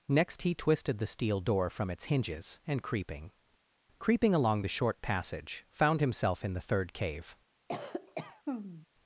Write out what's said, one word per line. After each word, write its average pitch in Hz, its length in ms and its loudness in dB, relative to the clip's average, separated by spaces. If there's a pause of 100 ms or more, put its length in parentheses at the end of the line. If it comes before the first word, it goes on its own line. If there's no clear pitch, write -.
Next 147 340 2
he 175 140 2
twisted 151 420 2
the 104 100 0
steel 107 340 0
door 95 280 2
from 95 220 -2
its - 140 -6
hinges, 98 600 -2
and 139 160 -2
creeping 82 500 -6 (680)
creeping 226 340 4
along 113 300 4
the 98 60 -2
short - 340 0
passage, - 680 -4
found 156 300 2
himself 110 420 2
in 98 120 -2
the 90 60 -4
third 95 340 -2
cave. 80 420 -6 (1700)